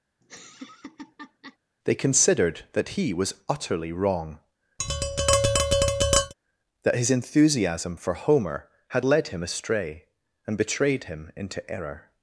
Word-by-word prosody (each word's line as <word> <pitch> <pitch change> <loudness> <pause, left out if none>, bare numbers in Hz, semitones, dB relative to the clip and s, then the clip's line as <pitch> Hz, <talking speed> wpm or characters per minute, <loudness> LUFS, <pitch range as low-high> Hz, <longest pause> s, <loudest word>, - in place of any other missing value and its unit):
They - - +1
considered - - +4
that - - -2
he 190 - -2
was 95 +2 -2
utterly 80 0 -4
wrong, 85 -5 -3 2.4
that - - +2
his 120 +1 +1
enthusiasm 120 - +2
for 90 +2 -5
Homer 90 - 0 0.2
had 125 0 -1
led 150 +4 +3
him 90 -3 -8
astray 85 -1 -4 0.4
and 105 - -4
betrayed 135 +5 0
him 80 -1 -13
into 100 -1 -10
error. - - -10
95 Hz, 105 wpm, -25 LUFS, 85-130 Hz, 2.4 s, considered